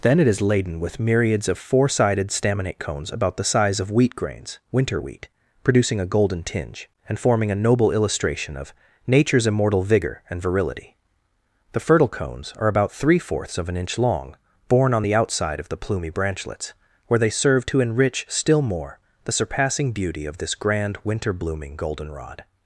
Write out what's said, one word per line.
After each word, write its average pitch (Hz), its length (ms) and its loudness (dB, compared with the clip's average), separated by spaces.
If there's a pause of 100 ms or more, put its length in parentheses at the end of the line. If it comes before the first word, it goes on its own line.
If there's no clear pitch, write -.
Then 131 180 4
it 156 80 6
is 104 140 2
laden 98 380 0
with 85 200 -6
myriads 113 480 2
of 92 120 -2
four 131 280 2
sided 101 440 0
staminate 98 480 -2
cones 73 340 -8
about 104 240 -2
the 104 60 -4
size 101 360 2
of 98 120 -4
wheat 120 240 2
grains, 67 440 -10 (120)
winter 120 280 0
wheat, - 300 -10 (340)
producing 123 380 4
a 90 60 -2
golden 95 360 2
tinge, - 460 -8 (200)
and 107 120 -4
forming 110 320 2
a 95 40 0
noble 113 360 4
illustration 87 640 -2
of 69 180 -12 (320)
Nature's 127 420 4
immortal 104 340 2
vigor 98 480 0
and 90 120 -6
virility. 90 540 -2 (760)
The 113 80 -2
fertile 156 280 4
cones 65 500 -10
are 110 100 0
about 104 240 2
three 165 260 2
fourths - 400 -6
of 87 100 -4
an 90 80 -4
inch 90 220 -6
long, 85 380 -2 (320)
borne 127 260 4
on 110 100 0
the 104 140 2
outside 82 440 0
of 76 100 -12
the - 80 -6
plumy 87 320 -6
branchlets, 95 640 -6 (340)
where 117 120 2
they 110 100 2
serve 131 380 2
to 139 140 2
enrich 120 480 0
still 156 320 2
more 87 380 -4 (260)
the - 60 -4
surpassing 135 600 -2
beauty 80 320 -4
of 76 120 -8
this - 180 -6
grand 104 480 -2
winter 107 300 -2
blooming 78 420 -6
goldenrod. 76 680 -8 (240)